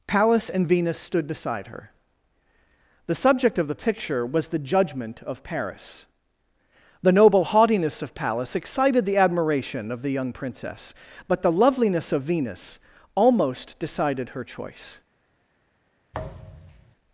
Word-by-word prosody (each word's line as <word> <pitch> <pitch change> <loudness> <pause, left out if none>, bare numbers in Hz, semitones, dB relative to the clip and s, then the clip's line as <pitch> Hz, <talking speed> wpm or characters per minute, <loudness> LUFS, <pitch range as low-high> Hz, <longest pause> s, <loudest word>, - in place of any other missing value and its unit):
Pallas 215 +2 +3
and 185 -2 -1
Venus 170 -1 +1
stood 165 -5 -2
beside 160 - -6
her. - - -16 1.2
The 170 - -1
subject 255 -5 +3
of 170 - +1
the 150 - -4
picture 215 - -3
was 155 +6 -2
the 165 - -3
Judgment 135 -7 -2
of - - -9
Paris. - - -7 0.9
The 185 0 +5
noble 200 -2 +8
haughtiness 215 -9 +3
of 140 - -9
Pallas 120 +3 -3
excited 255 +6 +2
the 200 0 -1
admiration 155 - +1
of 125 -1 -7
the 140 - -3
young 130 -2 -3
Princess; 130 -2 -8 0.3
but 180 0 -1
the 180 - +4
loveliness 220 - +3
of 150 -4 0
Venus 140 - -4 0.4
almost 210 - +2
decided 140 -5 -2
her - - -9
choice. - - -10
170 Hz, 130 wpm, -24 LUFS, 140-205 Hz, 1.2 s, noble